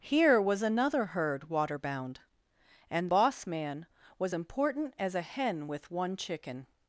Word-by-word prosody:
Here 285 Hz, -5 st, +7 dB
was 200 Hz, +2 st, +1 dB
another 245 Hz, +4 st, +2 dB
herd 155 Hz, -6 st, -2 dB
waterbound, 145 Hz, -4 st, -3 dB, 0.7 s
and 170 Hz, +2 st, -1 dB
boss 205 Hz, +7 st, +4 dB
man 155 Hz, -1 st, -5 dB, 0.3 s
was 185 Hz, -1 st, -1 dB
important 275 Hz, -, -2 dB
as 190 Hz, -1 st, -2 dB
a 180 Hz, -, 0 dB
hen 170 Hz, -, -3 dB
with 145 Hz, +3 st, -8 dB
one 180 Hz, +2 st, -3 dB
chicken. 140 Hz, -9 st, -7 dB
180 Hz, 140 wpm, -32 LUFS, 150-225 Hz, 0.7 s, Here